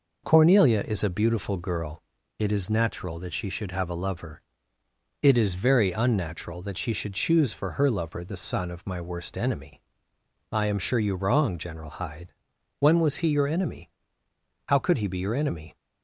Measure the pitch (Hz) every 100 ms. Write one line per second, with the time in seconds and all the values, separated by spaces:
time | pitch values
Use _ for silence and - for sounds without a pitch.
0 | _ _ - 160 160 202 143 107 - -
1 | 104 90 113 110 - 95 90 85 78 78
2 | _ _ _ _ 104 104 90 110 113 -
3 | 87 82 90 - 98 - 98 87 87 85
4 | 95 90 80 80 _ _ _ _ _ _
5 | _ _ 143 123 104 90 117 135 98 92
6 | 123 104 82 87 - 85 95 95 - 110
7 | 107 101 - 165 143 - 92 80 143 104
8 | 82 90 92 98 - 110 87 87 - 90
9 | 85 87 - 95 123 85 - - _ _
10 | _ _ _ _ _ 110 104 101 - 120
11 | 104 92 95 131 131 87 87 82 80 -
12 | 85 78 87 _ _ _ _ _ 143 165
13 | 160 - 165 147 143 165 175 73 - _
14 | _ _ _ _ _ _ - 139 - 143
15 | 101 90 92 127 151 82 78 _ _ _